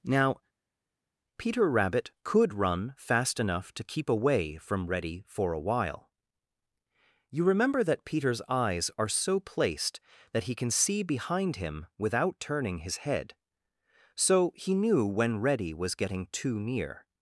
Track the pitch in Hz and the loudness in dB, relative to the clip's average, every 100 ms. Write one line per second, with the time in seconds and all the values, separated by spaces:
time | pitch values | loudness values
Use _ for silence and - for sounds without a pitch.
0 | - 135 135 - _ _ _ _ _ _ | 0 2 2 0 _ _ _ _ _ _
1 | _ _ _ - 226 240 190 117 95 123 | _ _ _ -8 -4 2 4 4 4 0
2 | - _ - 214 220 101 95 87 113 - | -4 _ 2 4 4 2 2 2 -4 -10
3 | - 120 127 - 107 87 - - - 156 | 0 0 2 -2 0 0 -4 -12 -8 -6
4 | 151 110 131 127 78 78 - 98 87 90 | 0 2 2 2 0 -8 -4 -4 0 -2
5 | 82 87 - - 92 80 82 120 90 - | -4 -8 -10 -4 -2 -2 -2 -2 -2 -6
6 | _ _ _ _ _ _ _ _ _ _ | _ _ _ _ _ _ _ _ _ _
7 | _ _ _ 139 175 196 254 277 175 147 | _ _ _ 2 4 4 2 2 2 0
8 | - 156 139 113 - 127 113 87 - - | -2 0 0 0 -2 0 2 0 -2 -2
9 | 110 - - 196 - - 120 76 - - | -2 -2 0 -2 -2 0 0 0 -6 -8
10 | _ - - 113 123 117 120 - - 208 | _ -20 -6 -4 -4 -4 -2 0 0 0
11 | 180 131 - 180 190 135 82 76 82 - | -2 -4 -2 -2 -2 -2 -6 -6 -12 -4
12 | 107 117 180 - - 147 117 87 92 - | -2 0 -2 -4 -6 -4 -2 -4 -8 -8
13 | 147 107 - - _ _ _ _ _ _ | -4 -4 -4 -18 _ _ _ _ _ _
14 | _ - - 185 180 - - 190 226 180 | _ -4 4 4 4 -2 0 2 4 4
15 | 101 101 117 110 127 135 87 78 90 - | 2 2 0 2 0 0 -2 -4 -4 -2
16 | 95 92 87 - 135 110 107 127 73 - | -4 -4 -6 -4 -2 -2 -2 -4 -4 -8
17 | _ _ | _ _